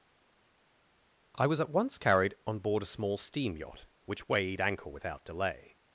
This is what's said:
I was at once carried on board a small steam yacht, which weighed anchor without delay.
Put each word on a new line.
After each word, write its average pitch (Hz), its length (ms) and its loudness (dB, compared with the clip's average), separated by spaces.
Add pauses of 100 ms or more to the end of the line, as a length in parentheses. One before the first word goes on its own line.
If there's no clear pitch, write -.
(1400)
I 135 100 4
was 151 120 2
at - 80 0
once 202 300 0
carried 95 360 6 (120)
on 110 140 -2
board 104 220 2
a 101 40 -6
small 101 320 -2
steam 110 400 -4
yacht, - 300 -12 (180)
which - 240 -6
weighed 95 320 2
anchor 95 260 -2
without 73 380 -8
delay. 82 500 -4 (200)